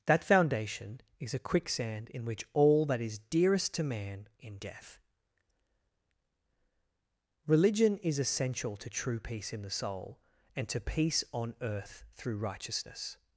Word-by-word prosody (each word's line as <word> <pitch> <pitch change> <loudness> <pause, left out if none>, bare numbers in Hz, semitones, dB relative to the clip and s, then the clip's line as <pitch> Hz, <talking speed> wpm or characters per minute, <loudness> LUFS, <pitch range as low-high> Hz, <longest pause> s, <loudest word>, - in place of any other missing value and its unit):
That 155 +1 +5
foundation 130 - +3 0.2
is 125 - -7
a 135 - -2
quicksand 115 -10 -2
in 125 -3 -9
which 110 -2 -6
all 150 +1 +7
that 130 -5 0
is 110 -2 -6
dearest 180 - +3
to 165 - 0
man 105 -7 -6
in 105 -4 -15
death. 100 0 -13 2.5
Religion 205 +6 +5
is 165 -7 -1
essential 125 -4 -1
to - - -12
true 120 -3 -3
peace 110 0 -7
in 110 - -8
the 100 - -10
soul 95 0 -5 0.3
and - - -5
to - - -2
peace 155 -1 +1
on 115 -1 -5
earth 100 - -7
through 115 - -6
righteousness. 105 -3 -5
120 Hz, 140 wpm, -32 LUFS, 105-155 Hz, 2.5 s, all